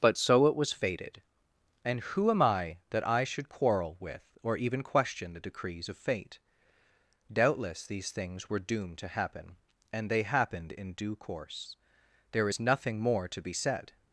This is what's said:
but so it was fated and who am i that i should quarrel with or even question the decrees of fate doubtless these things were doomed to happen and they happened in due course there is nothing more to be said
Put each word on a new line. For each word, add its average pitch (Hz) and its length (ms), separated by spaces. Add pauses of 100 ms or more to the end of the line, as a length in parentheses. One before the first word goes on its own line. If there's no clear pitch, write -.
but 113 160
so 131 300
it 147 80
was 147 180
fated - 480 (640)
and 120 160
who 208 300
am 208 100
i 92 380 (100)
that - 180
i 120 160
should 139 260
quarrel 92 500
with 123 240 (180)
or 113 160
even 123 240
question 123 520
the 87 140
decrees 87 400
of 98 100
fate - 420 (920)
doubtless 113 540
these 98 260
things 90 380
were 104 100
doomed 92 380
to 98 100
happen 85 500 (360)
and 110 160
they 110 140
happened 101 480
in 95 220
due 104 220
course - 600 (540)
there 110 180
is 101 140
nothing 117 400
more 113 260
to - 140
be 90 120
said - 400 (200)